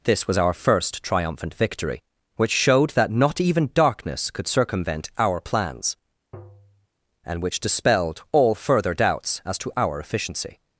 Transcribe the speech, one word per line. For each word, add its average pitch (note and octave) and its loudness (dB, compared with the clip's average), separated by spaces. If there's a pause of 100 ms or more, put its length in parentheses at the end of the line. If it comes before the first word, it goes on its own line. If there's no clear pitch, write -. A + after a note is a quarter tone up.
This - 0
was F#2 0
our F2+ 4
first - 0
triumphant E2 -4
victory, D#2+ -4 (340)
which A2+ 0
showed C#3 4
that A2 2
not C3 2
even E3+ 2
darkness A2+ 0
could - -8
circumvent E2+ -2
our G2 2
plans, E2 -4 (1300)
and E2+ -6
which F2+ -4
dispelled F2+ 0 (100)
all B2+ 4
further G#2 0
doubts - -2
as F#2+ -6
to - -8
our D#2+ -2
efficiency. - -8 (200)